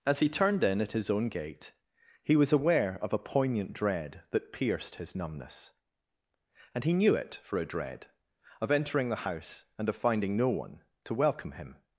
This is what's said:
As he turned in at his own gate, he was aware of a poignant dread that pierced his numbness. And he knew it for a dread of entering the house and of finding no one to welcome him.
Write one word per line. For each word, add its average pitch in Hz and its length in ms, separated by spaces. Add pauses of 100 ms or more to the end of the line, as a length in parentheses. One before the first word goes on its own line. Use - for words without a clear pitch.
As 143 140
he 151 100
turned 196 340
in 98 180
at 104 120
his 110 160
own 110 200
gate, 78 440 (500)
he 151 120
was 147 160
aware 135 500
of 104 120
a 104 60
poignant 127 540
dread 90 580
that - 220
pierced 104 420
his - 200
numbness. 78 580 (1000)
And 123 100
he 160 100
knew 185 220
it - 280
for 98 160
a 85 60
dread 73 420 (540)
of 110 100
entering 147 380
the 110 180
house - 400 (120)
and 107 120
of 101 60
finding 104 400
no 123 140
one 76 320 (240)
to 117 80
welcome 123 380
him. 71 260 (200)